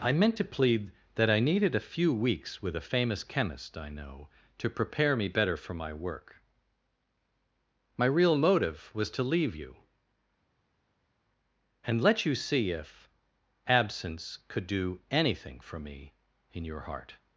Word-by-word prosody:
I 120 +1 +3
meant 215 +8 +4
to 205 - -1
plead 115 - +1 0.2
that 110 0 +4
I 105 0 +5
needed 185 - +3
a - - -2
few 165 -4 +2
weeks 115 -1 -2
with 90 -3 -4
a 80 - -9
famous 120 -5 0
chemist - - -4
I 75 -2 -9
know 70 -1 -14 0.3
to - - -2
prepare 145 -2 +1
me 105 -3 0
better 95 -2 +1
for 90 - -11
my 80 -2 -7
work. 80 0 -9 1.6
My 125 - +3
real 160 +2 +5
motive 150 - +2
was 110 0 -2
to 130 - -2
leave 150 - 0
you, 75 - -14 2.0
and 115 -1 0
let 220 - +5
you 150 -4 +1
see 120 -5 0
if 75 -3 -10 0.6
absence 100 -10 +1
could - - -5
do 90 -1 -3
anything 140 - 0
for 75 +6 -13
me 75 -2 -14 0.4
in 85 - -9
your 80 -1 -9
heart. - - -11
110 Hz, 150 wpm, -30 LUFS, -, 2.0 s, I